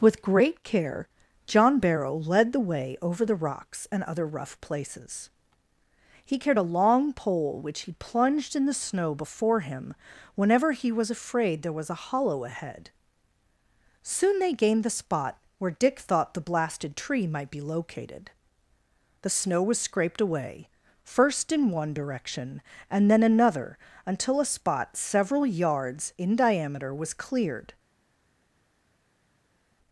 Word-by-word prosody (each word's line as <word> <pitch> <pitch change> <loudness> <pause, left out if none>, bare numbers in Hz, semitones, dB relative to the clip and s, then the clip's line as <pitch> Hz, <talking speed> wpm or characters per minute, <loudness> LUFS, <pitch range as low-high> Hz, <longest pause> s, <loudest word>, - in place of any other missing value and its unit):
With 220 -2 +6
great 205 - +4
care - - -2 0.4
John 240 +5 +7
Barrow 160 - +1
led 195 +9 +3
the 280 - +2
way 145 - -3
over 175 +4 -1
the 225 -1 +2
rocks 155 -7 -6
and 200 -2 -2
other 165 -1 -4
rough 150 -3 -9
places. 145 -3 -9 1.0
He 275 -2 -2
carried 280 0 +2
a 205 - +5
long 215 +11 +4
pole, 175 - -2
which 150 -1 -7
he 180 - -11
plunged 260 +4 +1
in 275 -1 +2
the 285 - +1
snow 175 -10 -2
before 220 +10 0
him 135 -7 -9 0.4
whenever 235 +10 +4
he 250 -3 -2
was 230 0 -1
afraid 215 -8 -2
there 170 -2 -4
was 155 0 -7
a 170 - -8
hollow 260 +1 -1
ahead. - - -13 1.1
Soon 385 +1 +2
they 365 -4 +1
gained 220 -1 +3
the 235 - -1
spot 225 - -3 0.2
where 185 -3 -3
Dick 265 - +2
thought 170 - 0
the 180 - -6
blasted 160 -3 -3
tree 255 -11 -2
might 145 -4 -6
be 145 - -11
located. 160 +3 -8 0.9
The 195 - -3
snow 180 -2 +2
was 230 +3 +2
scraped 175 +1 -1
away, 160 -11 -3 0.3
first 265 +4 +3
in 280 -9 +3
one 155 -2 -3
direction 135 -3 -8 0.3
and 205 +2 +5
then 220 +1 +7
another, 225 0 +4 0.3
until 255 +10 0
a 295 - +2
spot - - -2
several 215 +8 +1
yards 150 - -1
in 195 +6 0
diameter 145 - +1
was 160 +1 -5
cleared. 255 -3 -4
195 Hz, 145 wpm, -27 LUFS, 160-240 Hz, 1.1 s, John